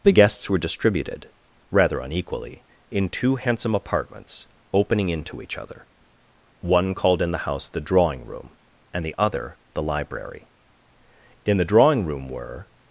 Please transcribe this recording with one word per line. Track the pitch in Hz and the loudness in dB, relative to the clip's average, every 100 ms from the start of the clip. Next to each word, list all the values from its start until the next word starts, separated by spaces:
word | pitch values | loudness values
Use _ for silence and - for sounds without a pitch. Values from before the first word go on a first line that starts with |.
The | 202 | 6
guests | 95 104 - - | 6 6 4 -2
were | 95 | 0
distributed, | 82 - 113 90 65 - - _ _ _ _ | 0 0 0 0 -6 -10 -14 _ _ _ _
rather | 98 85 71 | 2 2 0
unequally, | 65 85 - 58 58 - _ _ _ | -4 -6 -4 -8 -10 -16 _ _ _
in | 101 95 | -2 -2
two | - 127 | 0 0
handsome | 135 123 117 117 | 0 -2 -2 -2
apartments | 104 - 78 64 - - - - _ _ | -2 -2 -4 -4 -12 -10 -10 -12 _ _
opening | 98 101 107 92 | 0 2 0 0
into | 80 80 - | -2 -6 -12
each | - - | -12 -12
other | 53 - - _ _ _ _ _ _ _ | -12 -18 -20 _ _ _ _ _ _ _
one | 87 90 92 | 2 2 2
called | 92 95 87 | 0 2 2
in | 87 | 0
the | 82 - | -2 -4
house | 71 - | -6 -6
the | 80 | -8
drawing | 73 92 85 65 57 | 2 4 4 -2 -12
room, | 53 - _ _ _ _ | -16 -16 _ _ _ _
and | 90 82 | -6 -6
the | - | 0
other | 104 69 60 - _ | 0 0 -8 -14 _
the | - | -6
library. | 78 73 71 55 52 - _ _ _ _ _ _ _ _ _ _ | -2 -4 -4 -10 -12 -16 _ _ _ _ _ _ _ _ _ _
In | - 101 | 0 0
the | |
drawing | 85 107 143 139 | 4 6 6 2
room | 82 69 67 | -2 -6 -8
were | 64 60 62 - _ _ | -10 -10 -14 -16 _ _